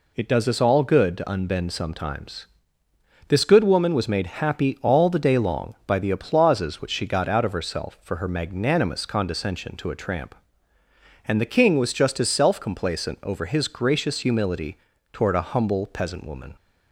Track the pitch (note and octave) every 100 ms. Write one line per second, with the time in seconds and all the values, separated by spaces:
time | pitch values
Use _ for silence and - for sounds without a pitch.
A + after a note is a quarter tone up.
0 | _ - G#2+ A#2+ A2+ A#2 C3 C#3+ C#3 D3+
1 | F#2 F2+ - F#2+ F#2 F#2 F2 - E2+ E2
2 | D#2 C#2+ - - - _ _ _ _ _
3 | _ _ _ C#3+ - G#3 G#3 F#3 F3 D3+
4 | G#2+ G2+ F#2 - D3+ D3 C#3 - A#2+ C#3
5 | F3 F3 C#3+ C3 G2 C#2+ G1+ - - G2
6 | G2 F#2+ - D#3 E3 A2+ D#2+ - - -
7 | G2+ F#2+ F#2 A2 A#2 F2 - - - -
8 | - E2+ F2+ F2 E2 F#2 A2+ E3+ G2 C2+
9 | - G#2+ F#2 E2 G#2 F2 - F#2 F2 D2
10 | - F2+ B1+ - _ _ _ _ _ _
11 | _ _ - G#2+ A#2 - A#3+ D3 A#2+ -
12 | C3+ - A#2+ - D3+ G3+ A2 F2 F#2 E2
13 | - C#2 - G2 E2 D#3 C#3 - A#2+ D3+
14 | D3+ - B2+ A#2 G2 E2 D2+ - _ _
15 | _ - G#2+ F2+ F2 B2+ G#2+ G2 G2+ -
16 | F2+ E2+ C#2+ C2 B1+ - _ _ _